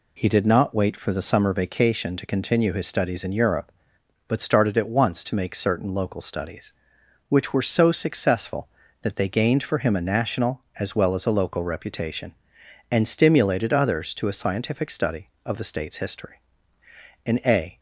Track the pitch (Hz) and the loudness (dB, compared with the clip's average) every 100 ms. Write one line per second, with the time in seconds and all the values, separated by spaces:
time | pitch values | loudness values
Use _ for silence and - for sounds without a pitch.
0 | _ - 107 104 107 117 143 107 104 - | _ -2 2 2 6 4 4 0 0 -2
1 | - 95 - 110 101 92 92 - 120 110 | -4 0 2 2 2 0 -2 2 0 2
2 | - 92 - 98 - 117 107 92 - - | -6 -8 -4 -4 0 0 0 0 -2 -2
3 | 90 87 92 101 117 78 - _ _ _ | -2 -4 -4 0 0 0 -6 _ _ _
4 | _ _ _ 113 - 110 107 104 104 120 | _ _ _ -4 2 4 4 0 0 2
5 | 117 85 - 104 92 - 101 87 101 95 | 2 0 -4 -2 -2 -2 -2 -2 -4 -4
6 | 92 - - - 76 - - _ _ _ | -4 -6 -8 -8 -10 -12 -16 _ _ _
7 | _ _ _ 143 - 135 - - 170 165 | _ _ _ 2 2 -2 2 4 4 4
8 | 156 - - 117 - 73 - _ _ _ | 0 0 2 2 -2 -8 -10 _ _ _
9 | 113 - 98 110 113 135 - 147 135 98 | -6 -2 0 2 2 2 0 -2 0 0
10 | 87 107 113 - 123 135 _ - 101 110 | 0 -2 -2 -2 -2 -2 _ -6 -2 2
11 | 92 92 - 104 92 90 87 80 104 - | 2 2 0 0 0 -2 -4 -6 -6 -6
12 | 80 - 87 _ _ _ - - _ 117 | -8 -8 -12 _ _ _ -20 -20 _ 2
13 | 110 - 160 156 98 95 113 139 139 80 | 2 4 6 6 4 0 0 0 0 -2
14 | - - 104 - 101 98 - - 151 - | -6 -6 -4 -2 -2 -4 -6 -6 -6 -2
15 | 87 80 - _ - 101 92 - 78 - | -2 -4 -14 _ -10 -6 -4 -6 -8 -6
16 | - - - - _ _ _ _ _ - | -8 -8 -12 -20 _ _ _ _ _ -20
17 | - _ - 120 135 104 82 - | -20 _ -2 0 2 2 0 -12